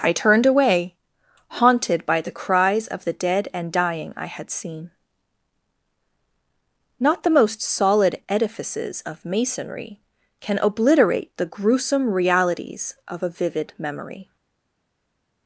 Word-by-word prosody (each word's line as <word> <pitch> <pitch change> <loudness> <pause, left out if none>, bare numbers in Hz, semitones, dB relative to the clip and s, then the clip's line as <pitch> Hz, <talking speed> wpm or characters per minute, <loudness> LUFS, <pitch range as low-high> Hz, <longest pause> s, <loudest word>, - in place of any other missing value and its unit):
I 170 - +3
turned 215 +7 +4
away, 245 -11 +3 0.5
haunted 240 -9 +3
by 160 +1 +1
the - - -9
cries 195 +4 +1
of 190 - -9
the 170 - -3
dead 185 +3 -2
and 170 -2 -7
dying 175 -3 -1
I - - -8
had 150 - -12
seen. 165 0 -8 2.1
Not 300 +7 +1
the 345 - +2
most 225 -7 +4
solid 195 -2 +2
edifices 215 +2 -3
of 160 +2 -11
masonry 220 +1 -5 0.4
can 205 -1 -3
obliterate 225 +8 +3
the 175 - -3
gruesome 250 +6 0
realities 180 -1 0
of 175 0 -10
a 180 - -2
vivid 170 -3 -4
memory. 165 +5 -10
195 Hz, 120 wpm, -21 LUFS, 175-225 Hz, 2.1 s, turned